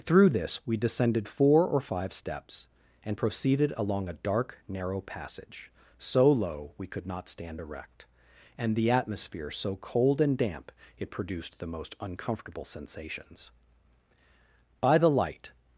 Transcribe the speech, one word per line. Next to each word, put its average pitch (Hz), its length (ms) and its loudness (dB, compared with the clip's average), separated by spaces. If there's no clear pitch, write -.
Through 185 260 8
this 95 360 0
we 113 120 0
descended 113 520 2
four 151 380 6
or 143 120 0
five 95 320 -4
steps, - 560 -8
and 104 140 -4
proceeded 139 600 0
along 98 320 -2
a 87 40 -8
dark, 104 440 -2
narrow 95 320 -4
passage, - 720 -14
so 131 320 6
low 82 460 -2
we 92 100 -8
could 87 180 -10
not 92 240 -6
stand 82 320 -8
erect, 73 460 -14
and 113 200 0
the 113 140 4
atmosphere 92 600 -2
so 98 240 -4
cold 135 460 2
and 143 160 2
damp 85 340 -4
it - 140 -10
produced 90 480 -8
the - 80 -8
most 82 320 -10
uncomfortable 95 680 -8
sensations. - 880 -10
By 147 200 4
the 160 120 6
light 98 400 -2